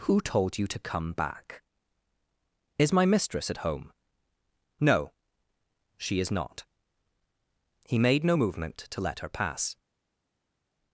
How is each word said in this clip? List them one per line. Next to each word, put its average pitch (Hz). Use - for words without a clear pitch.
Who 202
told 95
you 101
to -
come 82
back?" -
"Is 147
my 185
mistress -
at -
home?" 71
"No; 101
she -
is 92
not." 90
He 120
made 127
no 175
movement 92
to -
let 90
her 78
pass. -